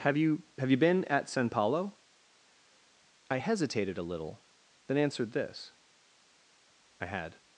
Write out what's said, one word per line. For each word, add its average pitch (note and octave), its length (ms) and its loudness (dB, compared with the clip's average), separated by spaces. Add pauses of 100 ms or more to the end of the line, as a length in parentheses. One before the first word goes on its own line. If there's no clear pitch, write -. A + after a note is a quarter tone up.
Have C#3+ 160 2
you D#3 240 2 (160)
have C3 140 0
you C3+ 60 6
been F3 280 4
at - 240 0
San A#2+ 220 0
Paulo?" D3 440 0 (1300)
I C3 80 0
hesitated B2+ 640 -2
a F2 120 -6
little, F2 360 -8 (420)
then C#3 100 0
answered C3+ 360 0
this - 400 -8 (1300)
I F#2 60 -8
had. F2 340 -10 (160)